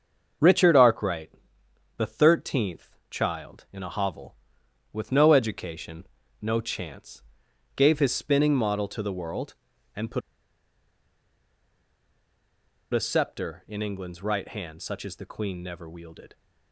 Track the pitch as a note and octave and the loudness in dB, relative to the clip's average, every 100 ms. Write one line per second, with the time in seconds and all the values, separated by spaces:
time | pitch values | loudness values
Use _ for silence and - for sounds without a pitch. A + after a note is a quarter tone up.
0 | _ _ _ _ D#3 - F3 C#3+ B2 - | _ _ _ _ 4 6 6 8 8 6
1 | G2 E2+ D#2+ - _ _ _ _ _ - | -4 -4 -10 -20 _ _ _ _ _ -6
2 | A2 - D#3 E3 - C3+ G2+ E2 _ _ | -6 4 4 4 0 -2 -2 -6 _ _
3 | _ - G2+ E2 D2 E2 _ F#2+ F#2 - | _ -4 -4 -4 -12 -20 _ -10 -8 -2
4 | G2 D#2+ C#2 _ _ _ _ _ _ A2 | -4 -4 -16 _ _ _ _ _ _ -8
5 | - C3 D#3 D3 A2 G2+ F2 D#2+ - E2 | -2 4 6 6 4 -6 -10 -10 -12 -14
6 | - _ _ _ G#2 A2+ A2+ - - A2 | -16 _ _ _ -2 -2 -2 -8 -8 -12
7 | - - - _ _ _ _ - C#3 D3+ | -18 -20 -20 _ _ _ _ 2 4 4
8 | C#3 - - C#3 D3+ C#3 G#2+ G#2 G#2 - | 0 -2 0 2 4 2 2 0 -2 -4
9 | G2+ F2+ E2 F#2 C#3+ - _ _ _ - | -4 -4 -6 -6 -8 -14 _ _ _ -8
10 | A2+ C3 _ _ _ _ _ _ _ _ | -6 -6 _ _ _ _ _ _ _ _
11 | _ _ _ _ _ _ _ _ _ _ | _ _ _ _ _ _ _ _ _ _
12 | _ _ _ _ _ _ _ _ _ A#2+ | _ _ _ _ _ _ _ _ _ -4
13 | - E3 C#3+ - F2 E2 - G#2 G#2 F#2+ | 0 -2 -2 -6 -8 -8 -12 -8 -6 -6
14 | F2+ F2 G2+ G#2 - A2 E2+ E2+ - G2+ | -10 -8 -4 -4 -6 -10 -10 -12 -10 -8
15 | G2+ - G2 - G#2 F2+ F2+ E2+ E2 E2+ | -8 -12 -14 -8 -6 -6 -10 -10 -12 -14
16 | E2 E2 - - _ _ _ | -16 -16 -20 -20 _ _ _